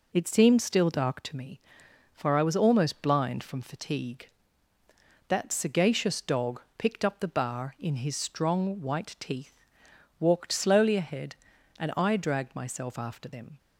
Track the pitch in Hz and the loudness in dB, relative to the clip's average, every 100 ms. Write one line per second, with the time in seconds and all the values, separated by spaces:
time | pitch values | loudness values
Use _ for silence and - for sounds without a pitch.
0 | _ 180 170 - 226 240 - 190 170 151 | _ -2 0 6 8 6 2 2 2 2
1 | 131 - - 135 127 135 _ - - _ | -2 -4 -10 -10 -12 -16 _ -20 -20 _
2 | _ _ 151 147 160 175 220 233 156 - | _ _ 2 4 2 4 6 6 4 0
3 | 143 143 131 127 - 135 - - - 143 | 2 2 2 -6 -8 -10 -10 -14 -6 -6
4 | 127 127 - _ _ _ _ _ _ _ | -6 -12 -20 _ _ _ _ _ _ _
5 | _ _ _ 185 - - 160 170 190 226 | _ _ _ -2 -2 -6 -2 2 4 2
6 | - - - 135 123 123 _ - 226 - | -2 -4 -2 -2 -2 -6 _ -2 -2 0
7 | 202 - 180 - 123 120 135 - 165 135 | -4 -2 -4 -2 -2 -4 -8 -6 -4 -4
8 | 143 - - - 160 180 190 196 131 147 | -4 -6 -8 -4 -2 0 -2 -4 -6 -6
9 | 185 - - 131 139 _ _ _ - - | -8 -16 -8 -8 -10 _ _ _ -20 -20
10 | _ _ 165 175 - - 190 202 220 202 | _ _ 2 2 0 -4 4 4 4 0
11 | 160 139 143 - _ _ _ - 156 - | -2 -10 -10 -14 _ _ _ -6 -4 0
12 | 190 214 165 139 127 - 127 - 127 - | 0 0 0 -2 -4 -10 -10 -8 -8 -8
13 | 117 - 120 123 - 147 _ | -10 -10 -16 -14 -16 -20 _